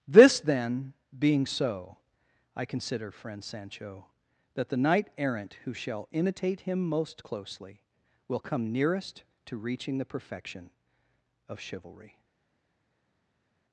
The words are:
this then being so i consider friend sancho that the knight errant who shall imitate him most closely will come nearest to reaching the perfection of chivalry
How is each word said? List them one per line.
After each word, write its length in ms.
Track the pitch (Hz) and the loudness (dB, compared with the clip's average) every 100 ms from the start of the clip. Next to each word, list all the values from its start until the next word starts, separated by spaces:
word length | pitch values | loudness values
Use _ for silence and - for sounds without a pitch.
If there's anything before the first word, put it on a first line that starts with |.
| - | 12
this 320 | 175 262 - | 12 12 10
then 560 | 151 131 117 123 135 - _ 131 | 0 -2 -2 -4 -6 -16 _ 0
being 280 | 147 147 | 2 2
so 520 | 135 - 135 98 90 - _ _ _ _ _ | 0 -2 -4 -4 -12 -20 _ _ _ _ _
i 100 | - | -10
consider 460 | 127 131 - 120 107 | -6 -6 -6 -8 -8
friend 320 | - 117 104 | -14 -14 -12
sancho 640 | - 113 101 - 104 98 - _ _ _ _ | -12 -12 -14 -14 -14 -14 -20 _ _ _ _
that 160 | - 123 | -8 -4
the 80 | 127 | 0
knight 320 | 143 180 202 - | 2 2 0 -6
errant 400 | 143 113 101 - | -4 -4 -10 -14
who 80 | - | -12
shall 340 | 113 - 107 - | -10 -8 -8 -6
imitate 500 | 156 185 185 185 190 | -2 -2 -2 -4 -4
him 260 | - 185 175 | -6 -4 -2
most 360 | 151 160 - | -2 -4 -10
closely 600 | - 107 98 - 95 101 _ _ _ _ - | -12 -12 -10 -16 -18 -20 _ _ _ _ -8
will 120 | 123 | -6
come 320 | - 143 113 | -4 -4 -2
nearest 520 | 120 147 190 - - _ _ - | 0 0 0 -6 -20 _ _ -14
to 100 | 117 | -10
reaching 400 | 113 123 - 135 | -8 -8 -6 -6
the 80 | |
perfection 680 | 127 131 - 95 - 95 85 _ _ _ _ _ _ _ - | -6 -10 -10 -12 -12 -16 -18 _ _ _ _ _ _ _ -16
of 120 | 107 | -14
chivalry 600 | - 95 90 90 104 _ _ _ _ _ _ _ _ _ _ _ _ _ _ _ _ | -12 -12 -14 -20 -20 _ _ _ _ _ _ _ _ _ _ _ _ _ _ _ _